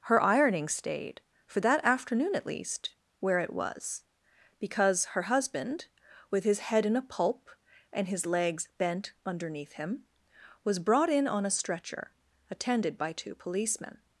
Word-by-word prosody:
Her 230 -1 +7
ironing 230 - +5
stayed, - - -4 0.3
for 205 - -1
that 265 +9 +5
afternoon 255 +7 +3
at - - -3
least, - - -5 0.2
where 190 -2 +3
it 175 - -3
was, - - -4 0.6
because 195 -3 +3
her 185 - -2
husband, 265 - -1 0.4
with 195 -1 +1
his 205 -1 +3
head 220 -1 +2
in 215 +2 +3
a 255 - +2
pulp 260 - -2 0.4
and 200 -2 -1
his 185 -2 -1
legs 170 -2 0
bent 185 0 -2
underneath 165 -5 -6
him, 215 - -6 0.6
was 205 -4 +1
brought 250 - +5
in 285 -2 +4
on 205 -5 0
a 200 - -1
stretcher, 185 -3 -2 0.4
attended 245 -3 -1
by 155 +2 -3
two - - -8
policemen. 205 +5 -2
200 Hz, 150 wpm, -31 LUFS, 175-245 Hz, 0.6 s, Her